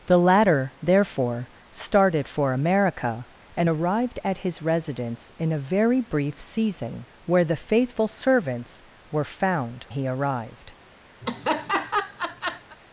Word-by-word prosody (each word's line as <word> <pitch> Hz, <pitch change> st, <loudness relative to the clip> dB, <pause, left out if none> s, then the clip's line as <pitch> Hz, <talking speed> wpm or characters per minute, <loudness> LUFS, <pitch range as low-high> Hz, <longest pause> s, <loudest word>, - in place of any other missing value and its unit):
The 180 Hz, -, +7 dB
latter, 175 Hz, -7 st, +5 dB
therefore, 135 Hz, -9 st, +2 dB, 0.2 s
started 190 Hz, -8 st, +3 dB
for 140 Hz, -3 st, 0 dB
America, 140 Hz, -, +1 dB, 0.3 s
and 170 Hz, -1 st, +2 dB
arrived 180 Hz, +10 st, 0 dB
at 190 Hz, -1 st, -2 dB
his 180 Hz, -5 st, -4 dB
residence 145 Hz, -8 st, -2 dB
in 160 Hz, -1 st, -1 dB
a 155 Hz, -, -1 dB
very 215 Hz, -, +2 dB
brief 150 Hz, -, -3 dB
season, 195 Hz, -, -1 dB, 0.2 s
where 175 Hz, +1 st, +5 dB
the 165 Hz, -1 st, 0 dB
faithful 225 Hz, -, +1 dB
servants 205 Hz, -, 0 dB, 0.3 s
were 150 Hz, -1 st, 0 dB
found 140 Hz, -, -2 dB
he 140 Hz, -1 st, -5 dB
arrived. 130 Hz, -3 st, -4 dB
165 Hz, 110 wpm, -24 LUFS, 135-195 Hz, 0.3 s, The